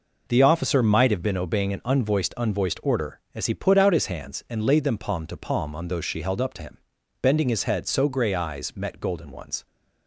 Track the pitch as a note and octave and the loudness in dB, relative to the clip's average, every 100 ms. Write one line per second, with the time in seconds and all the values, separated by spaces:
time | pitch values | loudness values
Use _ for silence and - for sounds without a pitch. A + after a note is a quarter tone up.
0 | _ _ _ A#2+ C3+ E3 - C#3 A2+ G#2 | _ _ _ 4 6 4 2 2 4 4
1 | B2+ G2 G2+ F#2+ F2+ G#2 G2 G2 A#2 C#3 | 4 2 0 -2 0 0 0 -2 0 0
2 | G#2+ G2+ F#2+ - A2+ G2+ F#2+ - C#3+ A2 | 2 0 0 -2 -2 0 -2 -2 -2 -2
3 | D2+ - _ A2 A2+ G#2+ - G3 G3 F3 | -2 -10 _ -8 -4 0 2 4 4 2
4 | - E2 - - _ A2+ A2 D3+ C3+ A2+ | 0 -6 -8 -14 _ -2 2 2 2 -4
5 | - F2 D#2+ F2 - B2+ D2+ D2+ F2 F2 | -2 -4 -4 -10 -4 -2 -2 -6 -4 -4
6 | - D#2+ F2 G2 B2+ - D2 - _ _ | -4 -4 -4 -2 -4 -6 -14 -16 _ _
7 | _ _ C3 D3+ C3+ A2+ - F#2+ F#2 - | _ _ 2 2 2 0 0 -2 0 0
8 | C#3+ C3 A2+ F2+ E2 C#2+ C#2 - F#2+ - | 0 2 0 0 -2 -4 -8 -6 -6 -4
9 | G2+ E2+ D2+ C2 G1+ - _ _ _ _ | -4 -4 -8 -14 -10 -12 _ _ _ _